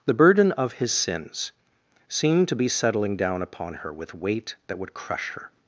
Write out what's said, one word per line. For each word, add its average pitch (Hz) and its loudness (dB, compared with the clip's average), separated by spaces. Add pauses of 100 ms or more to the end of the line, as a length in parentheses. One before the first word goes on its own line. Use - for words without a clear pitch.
The 131 2
burden 185 6
of 123 -2
his 123 -4
sins - -4 (560)
seemed 165 2
to 151 -2
be 123 0
settling 107 0
down 92 -2
upon 85 -8
her 76 -10
with 80 -12
weight 101 -4 (120)
that 92 -8
would 92 -10
crush - -8
her. - -14 (160)